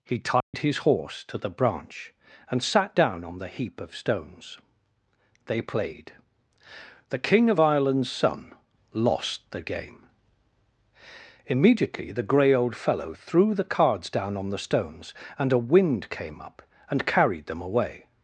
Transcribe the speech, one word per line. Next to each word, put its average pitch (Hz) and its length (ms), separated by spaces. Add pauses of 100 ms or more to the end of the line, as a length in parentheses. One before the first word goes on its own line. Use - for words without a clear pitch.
He 120 160
tied - 400
his 147 200
horse 90 480
to - 100
the - 120
branch - 640 (360)
and 127 140
sat - 340
down 101 280
on 87 140
the 92 100
heap - 320
of 90 160
stones. 82 600 (880)
They 113 160
played. - 520 (960)
The 131 100
King 226 300
of 170 120
Ireland's 139 500
Son - 460 (400)
lost - 580
the 92 100
game. - 460 (1400)
Immediately 175 640
the 107 120
gray 139 300
old 123 220
fellow 82 380
threw 208 400
the 196 120
cards 123 440
down 101 280
on 98 120
the 98 100
stones 85 540 (240)
and 135 160
a 123 60
wind 127 500
came 76 320
up - 220 (260)
and - 180
carried 101 400
them 82 140
away. 92 460 (160)